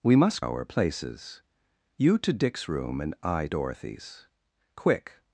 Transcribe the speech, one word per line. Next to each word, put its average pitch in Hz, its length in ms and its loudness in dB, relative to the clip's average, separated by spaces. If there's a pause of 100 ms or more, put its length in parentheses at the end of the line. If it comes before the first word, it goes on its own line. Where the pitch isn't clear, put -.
We 123 120 8
must 170 260 4
our 62 260 -4
places - 760 -4 (560)
you 180 220 4
to 175 140 0
Dick's 120 340 -2
room 67 320 -4
and 76 240 -4
I 82 240 -2
Dorothy's. 67 800 -8 (500)
Quick!" - 440 0 (140)